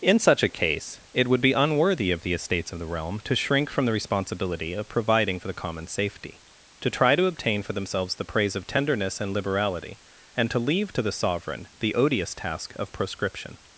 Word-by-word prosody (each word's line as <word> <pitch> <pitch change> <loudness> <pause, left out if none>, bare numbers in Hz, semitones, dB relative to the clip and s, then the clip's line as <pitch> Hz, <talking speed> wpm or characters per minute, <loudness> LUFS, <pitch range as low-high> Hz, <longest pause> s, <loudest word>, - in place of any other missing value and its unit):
In 190 +4 +7
such 230 - +6
a - - +4
case - - -1
it 125 0 +4
would 125 0 +3
be 135 +1 +6
unworthy 150 - +3
of 85 -2 0
the 90 - -1
Estates 85 0 -2
of 85 - -9
the 85 - -8
Realm 85 +5 -5
to 120 +4 -1
shrink 140 +3 +2
from 140 - 0
the 115 - +2
responsibility 95 -5 -2
of 105 +3 -6
providing 110 -5 +2
for 90 - -9
the - - -3
common 80 -1 -8
safety, 100 0 -4 0.4
to - - 0
try - - +5
to 180 - +4
obtain 115 - 0
for - - -6
themselves 95 -2 -2
the - - -5
praise 105 -3 0
of 100 - -5
tenderness 140 -9 0
and 100 -2 -4
liberality, 100 -3 -2 0.4
and 115 - +2
to 125 - +1
leave 175 - 0
to 125 - 0
the 105 - -1
Sovereign 90 -2 -3
the - - 0
odious - - +2
task - - -6
of - - -6
proscription. - - -5
105 Hz, 210 wpm, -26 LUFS, 90-130 Hz, 0.4 s, In